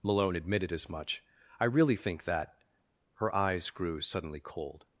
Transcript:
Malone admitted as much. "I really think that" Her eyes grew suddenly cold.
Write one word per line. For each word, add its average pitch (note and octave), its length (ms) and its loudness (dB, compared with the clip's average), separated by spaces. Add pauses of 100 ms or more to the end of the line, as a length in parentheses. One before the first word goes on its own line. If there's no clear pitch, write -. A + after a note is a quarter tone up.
Malone G2+ 320 4
admitted F2+ 360 -2
as E2 180 0
much. D#2+ 340 -8 (360)
"I A#2 60 2
really C3 300 4
think F2+ 280 -6
that" E2 400 -4 (540)
Her G#2+ 180 -2
eyes F#2+ 340 2
grew E2 320 -4
suddenly D#2 380 -4
cold. D2 480 -10 (120)